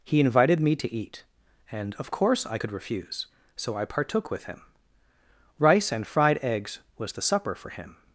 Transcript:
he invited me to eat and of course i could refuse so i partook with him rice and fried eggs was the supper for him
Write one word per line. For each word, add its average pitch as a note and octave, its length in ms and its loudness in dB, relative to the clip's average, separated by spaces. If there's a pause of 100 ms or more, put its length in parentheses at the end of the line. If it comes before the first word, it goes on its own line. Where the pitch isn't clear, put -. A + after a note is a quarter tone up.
he D3+ 160 2
invited C3+ 400 6
me D#3 160 2
to - 180 -6
eat A2 300 -8 (480)
and G#2 240 -6
of - 160 -10
course A3+ 340 0
i A2 120 2
could G#2+ 160 -2
refuse - 560 -6 (280)
so A2+ 200 -4
i G#2 100 -2
partook - 460 -2
with - 140 -6
him - 180 -12 (960)
rice E3+ 340 4
and A2 140 -4
fried D3+ 360 4
eggs A2+ 380 -4 (180)
was G#2+ 140 -8
the G#2+ 100 -10
supper G3+ 320 -2
for - 160 -14
him - 260 -14 (180)